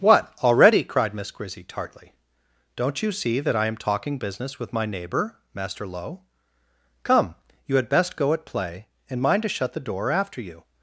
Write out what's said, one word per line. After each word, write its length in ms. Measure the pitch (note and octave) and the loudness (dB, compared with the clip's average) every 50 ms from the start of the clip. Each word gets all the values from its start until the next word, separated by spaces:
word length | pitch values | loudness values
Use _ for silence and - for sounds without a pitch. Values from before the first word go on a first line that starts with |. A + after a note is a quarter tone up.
"'What, 320 | F#3 G#3 G#3+ B2+ - - _ - | 8 8 6 6 4 -4 _ 2
already?' 420 | - B2 A#2+ B2 D#3+ G#3+ A#3 F#3 C3+ | 4 4 8 8 8 8 8 4 -2
cried 300 | - - C3 A#2 G#2 G2+ | 0 0 0 0 0 -4
Miss 160 | G#2+ G2 - | -6 -8 -10
Grizzy 340 | - - G#2+ F#2+ - - F2+ | -10 -10 -10 -10 -10 -14 -16
tartly; 500 | - - G#2 F2+ F2+ _ - - F#2 _ _ _ _ _ _ _ _ _ _ _ _ _ | -10 -8 -8 -8 -8 _ -20 -20 -20 _ _ _ _ _ _ _ _ _ _ _ _ _
'don't 280 | - B2 C#3 C#3 - G#3+ | -2 -2 -2 -2 -2 -4
you 80 | G#3+ | -4
see 280 | F#3 - - A#2+ A2+ C3 | -4 -2 -2 0 0 0
that 160 | D3 D#3 A#2 | 0 0 0
I 120 | A2 A2 | 2 0
am 100 | A2 A2 | 0 -2
talking 400 | - - A2 G2+ G#2 - C#3+ C#3+ | -2 0 0 0 0 0 -4 -4
business 420 | C3 A#2 G2+ F#2+ - B2+ C#3 - | -4 -4 -6 -6 -6 -8 -10 -6
with 140 | - A#2+ - | -8 -8 -4
my 140 | - A2+ A2 | -2 -2 -2
neighbour, 500 | G#2+ G2+ F2+ F2 F2 G#2+ D3 G3+ A3+ - _ _ _ _ | -2 -4 -6 -6 -4 -2 -2 -2 -4 -8 _ _ _ _
Master 320 | G2 F#2+ G2 - - G#2 | -8 -6 -6 -6 -10 -10
Low? 360 | F#2+ F2+ F2+ F2 A2 F3 F#3+ _ _ _ _ _ _ _ _ _ _ _ _ _ _ _ _ _ | -8 -8 -8 -8 -8 -10 -12 _ _ _ _ _ _ _ _ _ _ _ _ _ _ _ _ _
Come, 320 | - C4 B3 C3+ F2 E2+ _ _ _ _ _ _ | 2 2 2 2 0 -8 _ _ _ _ _ _
you 100 | - C3+ | 0 0
had 140 | C3+ A#2+ - | 0 2 2
best 260 | C3+ D#3+ F3+ - - | 2 2 2 0 -2
go 180 | - C#3+ C#3 D#3 | -2 0 0 0
at 120 | D#3 - | -2 -4
play, 420 | - - A2+ F#2+ F2 E2+ F#2+ A2 _ _ _ _ _ | -8 -6 -4 -4 -4 -8 -12 -16 _ _ _ _ _
and 120 | C3+ B2 | -4 -2
mind 220 | B2+ C#3 F3 G#3+ G#3+ | 0 2 2 0 0
to 60 | G3+ | -4
shut 240 | - - C3+ B2 - | -4 -4 -4 -4 -4
the 80 | - | -8
door 280 | C3 - G2 F#2+ G#2 B2 | -6 -6 -6 -4 -2 -2
after 300 | D3+ F#3 G3 - - - | -2 -2 -2 -4 -8 -12
you.' 240 | G#2 F2+ D#2+ E2 _ _ _ _ | -10 -10 -12 -16 _ _ _ _